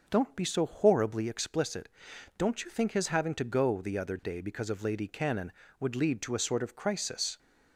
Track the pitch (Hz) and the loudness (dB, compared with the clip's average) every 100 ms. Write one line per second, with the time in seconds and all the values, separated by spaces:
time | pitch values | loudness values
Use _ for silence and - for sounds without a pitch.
0 | _ 208 269 - 175 - 160 - 208 160 | _ 2 2 -2 -2 0 0 6 8 8
1 | 110 113 113 - - 160 151 - - - | 2 0 -4 -4 -4 -2 -2 -4 -12 -20
2 | - - - - 190 233 349 - 226 202 | -18 -18 -18 -2 0 0 -6 -2 0 0
3 | 170 160 160 - 123 127 135 98 98 98 | 0 0 0 -2 0 2 2 2 -2 -4
4 | 92 92 - 87 95 - 110 98 107 107 | -2 -4 -4 -6 -6 -6 -4 -2 -2 -4
5 | 104 - 151 110 87 - - _ 135 120 | -6 -4 -2 -2 -4 -12 -20 _ -4 0
6 | 156 117 - 120 - 120 120 - 208 202 | 0 0 -2 -2 0 0 -2 -2 -2 -2
7 | - - - - _ _ _ | -6 -4 -6 -6 _ _ _